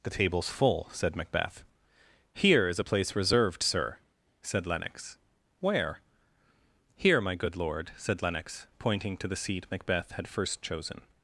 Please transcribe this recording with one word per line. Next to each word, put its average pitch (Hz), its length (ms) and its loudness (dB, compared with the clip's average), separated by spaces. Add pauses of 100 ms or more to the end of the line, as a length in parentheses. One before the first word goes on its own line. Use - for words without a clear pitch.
"The 127 60 -4
table's 90 400 2
full," 92 420 2
said 87 240 -2
Macbeth. 82 480 -4 (720)
"Here 143 340 6
is 87 120 0
a 107 40 0
place 98 340 0
reserved, 104 460 2
sir," 65 360 0 (440)
said 92 240 -2
Lennox. - 520 -6 (420)
"Where?" 185 400 -2 (960)
"Here, 170 240 4
my 92 160 0
good 87 200 -2
lord," 80 400 -4
said - 260 -2
Lennox, 82 460 -4 (100)
pointing 101 400 -2
to - 100 -6
the 92 80 -2
seat 92 340 -4
Macbeth 90 420 -2
had - 160 -8
first - 340 -4
chosen. - 400 -8 (220)